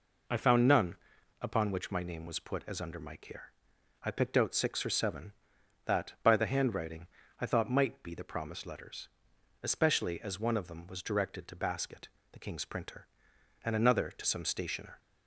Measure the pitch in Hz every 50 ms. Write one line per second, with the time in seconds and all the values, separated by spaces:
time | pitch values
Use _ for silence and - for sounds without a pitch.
0 | _ _ _ _ _ _ 123 117 - 131 123 120 120 131 147 123 95 87 87 _
1 | _ _ - _ _ _ _ _ - 110 - 117 107 104 98 90 - - 95 90
2 | 90 87 85 80 80 80 80 - _ - 101 87 - - 101 90 90 82 82 82
3 | 78 76 78 - - - - - - - _ _ _ _ _ _ _ _ _ _
4 | - 110 - - 131 - - 131 113 98 - - - 117 - - - 117 - -
5 | - 104 85 76 80 98 - _ _ _ _ _ _ _ _ _ _ - 101 90
6 | 85 - - _ _ 117 113 98 110 95 131 139 135 123 98 92 80 80 82 82
7 | 85 - _ - - _ _ _ 123 117 - 117 110 - 123 139 139 117 - _
8 | - 87 85 87 87 - - 85 80 78 85 - - 87 78 - - - - -
9 | - _ _ _ _ _ _ _ _ _ _ _ - 110 - _ 160 156 - -
10 | 110 92 87 - - 107 92 95 110 117 117 107 90 85 85 82 87 92 95 92
11 | - - 104 101 98 - - 90 82 - - 87 101 92 90 87 - - - -
12 | - - _ _ _ _ - - - 104 82 - - _ - 90 85 - - -
13 | - _ _ _ _ _ _ _ _ _ _ _ - 117 110 107 113 123 120 101
14 | 82 78 - - - - - 87 85 - - - 90 82 - - 82 - - _
15 | _ _ _ _ _